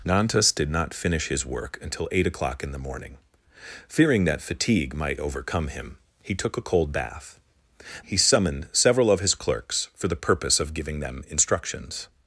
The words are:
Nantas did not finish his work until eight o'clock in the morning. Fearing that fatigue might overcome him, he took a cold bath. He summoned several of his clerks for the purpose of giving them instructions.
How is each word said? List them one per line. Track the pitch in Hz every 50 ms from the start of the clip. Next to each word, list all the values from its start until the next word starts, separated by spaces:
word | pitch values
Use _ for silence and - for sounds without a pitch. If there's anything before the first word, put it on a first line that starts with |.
| -
Nantas | 85 90 98 107 113 - - - - -
did | - 73 73
not | 78 82 80 - -
finish | - - 87 85 76 -
his | - 71 69 -
work | 62 64 60 57 - - -
until | - - - - 85 -
eight | - 92 87
o'clock | 92 - - 80 65 - - -
in | 73
the | 69 67
morning. | 65 65 65 - - - 69 - _ _ _ _ _ _ _ - - - - - -
Fearing | _ - - 160 156 127 104 90
that | 85 73 -
fatigue | - - 92 - - - 113 90 71 64 -
might | 73 78 71 69 -
overcome | 76 76 67 69 64 - - 87 78
him, | 69 69 67 60 60 62 _ _ _ _ _
he | _ - 101
took | 92 - 113 -
a | 123
cold | - - - 87 80 73
bath. | 67 71 62 57 60 - - - - _ _ _ _ _ _ _ _ _ - - - - -
He | - 101
summoned | 95 - - 135 117 95 82 69 69 78 - -
several | - - 123 120 127 123 107
of | 101 90
his | 95 95 -
clerks | - - - 65 55 - - - - - - _
for | - -
the | 92 -
purpose | - - - 95 - - 69 - -
of | - 76 78
giving | 76 73 76 76 73
them | 71 65 62 67 73 -
instructions. | - - - - 107 - - - - 73 - - - - - - _ _ _